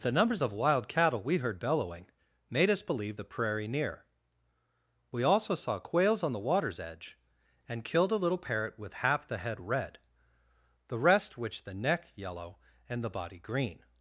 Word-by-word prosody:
The 125 - 0
numbers 215 - +4
of 120 - +1
wild 145 +9 +2
cattle 165 -1 +3
we 165 +9 +2
heard 115 - -3
bellowing, 90 - -1 0.4
made 185 +5 +5
us 200 -1 +2
believe 105 - -4
the - - -8
prairie 110 -2 -2
near. 140 +3 -3 1.0
We 120 +1 -2
also 200 +1 +4
saw - - -2
quails 195 +4 +3
on 155 -6 +1
the 105 - -4
water's 150 - +1
edge, 80 0 -11 0.5
and 115 -1 -6
killed 175 - +3
a - - +5
little 180 -2 +1
parrot 110 -10 -3
with 105 -3 -11
half - - +1
the - - -5
head - - -5
red, - - -3 0.9
the 115 - -4
rest, 180 - +5
which 115 -5 -5
the 100 - -12
neck, 160 - 0
yellow, 90 -3 -10 0.3
and 120 -1 -4
the 115 - -2
body 90 -2 -8
green. 115 - -4
125 Hz, 180 wpm, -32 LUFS, 105-175 Hz, 1.0 s, made